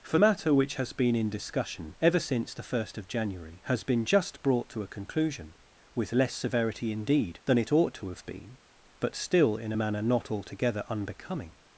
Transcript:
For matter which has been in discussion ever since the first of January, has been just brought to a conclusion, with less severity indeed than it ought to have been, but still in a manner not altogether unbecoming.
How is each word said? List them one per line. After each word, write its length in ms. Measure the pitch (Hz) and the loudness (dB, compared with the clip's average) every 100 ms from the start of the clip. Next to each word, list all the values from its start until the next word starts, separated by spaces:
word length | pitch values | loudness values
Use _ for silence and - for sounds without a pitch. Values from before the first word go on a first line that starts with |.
For 160 | - 165 | 2 4
matter 380 | 214 196 160 | 4 4 4
which 200 | 139 139 | 4 4
has 180 | - 127 | -2 -6
been 240 | - 123 117 | 2 2 4
in 120 | 107 | 0
discussion 680 | 101 - 135 117 - 78 - | -2 -4 -4 -4 -8 -10 2
ever 180 | 165 165 | 4 4
since 340 | - 123 - | 0 -2 -2
the 100 | - | -8
first 340 | - 120 107 - | -4 -4 -2 -8
of 120 | 98 | -6
January, 520 | 120 107 92 82 85 | -4 -2 -4 -12 -14
has 180 | - 127 | -4 -2
been 220 | - 120 | 2 0
just 360 | 113 196 180 - | 4 2 2 -2
brought 280 | 139 123 - | 0 0 0
to 140 | 113 | -8
a 40 | 98 | -6
conclusion, 680 | - 98 160 156 139 78 - - _ - | -8 -4 -2 -2 -2 -12 -18 -20 _ -8
with 180 | - 107 | -4 0
less 200 | 123 131 | 2 2
severity 580 | - 117 120 113 - 113 | 0 -2 0 0 -2 -4
indeed 500 | 107 110 147 95 - | -4 0 2 0 -4
than 120 | - 120 | 2 2
it 160 | 110 | 4
ought 200 | 151 160 | 4 2
to 140 | - 95 | -2 -8
have 160 | 90 | -8
been, 320 | - - 95 131 _ - - _ | -10 -12 -14 -20 _ -20 -20 _
but 160 | 120 | -4
still 420 | - - 180 131 107 | -4 2 4 4 2
in 160 | 110 | -2
a 100 | 110 | -2
manner 220 | 107 104 | 0 0
not 280 | 110 123 - | 2 0 0
altogether 540 | 107 - 104 123 104 - | -6 -6 -2 -2 -2 -4
unbecoming. 640 | 107 98 95 - 180 82 - _ | -4 -6 -8 -8 -8 -8 -16 _